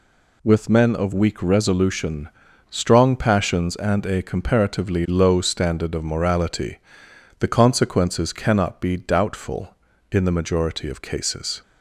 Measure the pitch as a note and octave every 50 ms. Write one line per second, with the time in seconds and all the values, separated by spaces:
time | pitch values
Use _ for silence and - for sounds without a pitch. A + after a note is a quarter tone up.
0 | _ _ _ _ _ _ _ _ _ G#2+ G#2+ A2 - - A2 A#2 A#2+ A#2+ A2 -
1 | G2 G2 G2 F#2+ G#2 G#2+ - - F2+ F2 F#2+ G#2 G#2+ G2+ F#2 F2+ F#2+ F#2+ - -
2 | - E2 D#2 D2 D#2 - _ _ _ _ _ _ _ _ - - - - A#2 A#2+
3 | B2+ C3 B2+ - - B2 G#2 G2+ - - - F2 F2 F2 - - G2 G#2 G2+ G2+
4 | - F#2+ F#2+ F#2+ F2+ - - F#2 - - B2 A#2 G2+ G2+ - - F2+ F#2+ F2 E2+
5 | E2+ F2 F2+ F#2 F#2 F#2 F2+ F2+ F2 - - - F#2 E2+ E2+ D#2+ E2+ E2 E2 D#2+
6 | D#2+ D#2 D#2 D#2+ E2+ F2+ F2 F2 E2+ D#2+ - - - A#1 - _ _ _ - -
7 | - - - - _ _ _ _ - - - - A#2 B2 C3 - B2 - - G2+
8 | F2+ F2+ - - E2 - - - - A#2+ G#2+ G2+ F2+ - - _ - F#2 F2+ F2
9 | - - F2+ E2+ G2+ G#2+ - - - - B1+ - G2 - _ _ _ _ _ _
10 | _ _ - G2 F#2 F2+ F2 E2+ D#2+ - F2+ E2 E2 D#2+ - - - D2 C2 -
11 | - - - - - - - - - - - - _ _ _ _